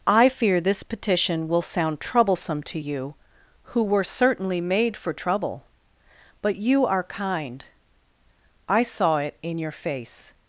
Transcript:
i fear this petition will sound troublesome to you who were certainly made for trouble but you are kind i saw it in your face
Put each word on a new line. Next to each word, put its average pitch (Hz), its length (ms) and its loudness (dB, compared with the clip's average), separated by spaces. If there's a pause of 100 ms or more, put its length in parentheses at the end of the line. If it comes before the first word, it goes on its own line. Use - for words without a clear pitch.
i 226 220 6
fear 196 300 2
this 190 240 0
petition 170 640 -2
will 170 140 2
sound 160 380 -2
troublesome 190 640 0
to - 160 -8
you 143 380 -6 (480)
who 233 200 0
were 202 200 2
certainly 190 560 0
made 202 360 0
for 165 180 -6
trouble 170 520 -4 (760)
but 208 140 0
you 254 300 2
are 185 180 0
kind 156 600 -6 (1040)
i 214 140 2
saw 165 360 2
it 143 240 -2
in 165 160 -4
your 160 140 -4
face - 640 -8 (140)